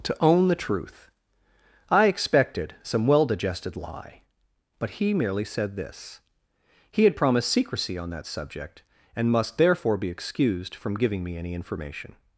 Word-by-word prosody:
To - - -3
own 170 +3 +6
the 175 - +4
truth, - - -6 0.8
I 210 +2 +7
expected 195 - +1
some 115 +1 -1
well 145 +2 +6
digested 95 -6 -4
lie; - - -13 0.6
but - - -5
he 205 0 -1
merely 105 - -1
said 105 -3 -5
this 95 - -11 0.7
he 215 - +4
had 205 - +5
promised 120 -5 +2
secrecy 165 - -1
on 85 0 -8
that 80 -3 -10
subject, - - -10 0.3
and 115 +1 +1
must 115 -1 0
therefore 165 -11 +4
be 95 -1 -5
excused 90 - -2
from 100 -2 -6
giving 105 -6 -1
me 90 -1 -8
any 85 +1 -8
information. 80 -4 -9
115 Hz, 155 wpm, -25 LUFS, -, 0.8 s, I